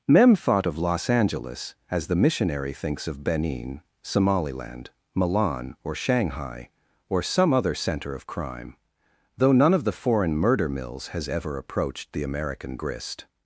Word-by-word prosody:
Mem 240 -1 +10
thought 100 - +1
of 85 -4 -2
Los 85 +6 -1
Angeles 100 - 0
as - - -2
the - - 0
missionary 70 -1 +1
thinks 75 +1 -5
of 70 -3 -7
Benin, 70 -5 -3 0.2
Somaliland, 70 -11 -1 0.2
Milan, 90 -9 0
or - - -5
Shanghai, 75 - -2 0.4
or 95 -2 +1
some 185 - +3
other 130 -2 +2
center 70 -1 -3
of - - -13
crime, - - -8 0.6
though 130 +1 +5
none 140 +6 +7
of 185 - +2
the - - +1
foreign 105 - +1
murder 105 +2 +3
mills 65 -1 -7
has - - -5
ever 75 -2 -4
approached 65 - -5
the 75 - -3
American 70 -2 -5
grist. - - -7
80 Hz, 150 wpm, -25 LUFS, 65-105 Hz, 0.6 s, Mem